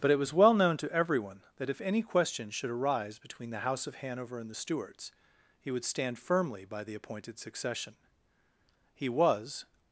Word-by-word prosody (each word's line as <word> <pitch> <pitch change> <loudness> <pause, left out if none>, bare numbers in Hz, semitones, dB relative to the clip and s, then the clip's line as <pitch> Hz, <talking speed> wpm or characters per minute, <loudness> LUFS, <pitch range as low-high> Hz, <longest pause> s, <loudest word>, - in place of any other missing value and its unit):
But 140 - +4
it 145 - +7
was 140 +1 -2
well 210 +7 +10
known 180 -5 +5
to 150 - -5
everyone 130 - 0
that 135 0 -5
if 140 - -4
any 200 +4 +1
question 170 - 0
should 110 - -3
arise 120 -4 -1
between 120 -1 -12
the 115 +1 -6
House 130 0 -1
of - - -9
Hanover 125 -2 -8
and 115 -1 -10
the 110 - -13
Stuarts, 110 - -6 0.5
he 135 - -7
would 125 -1 -3
stand 125 -4 -2
firmly 170 - 0
by 105 +2 -8
the 110 0 -10
appointed 105 0 -11
succession. - - -6 1.0
He 135 - -4
was 130 -3 +2
130 Hz, 190 wpm, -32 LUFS, 110-155 Hz, 1.0 s, well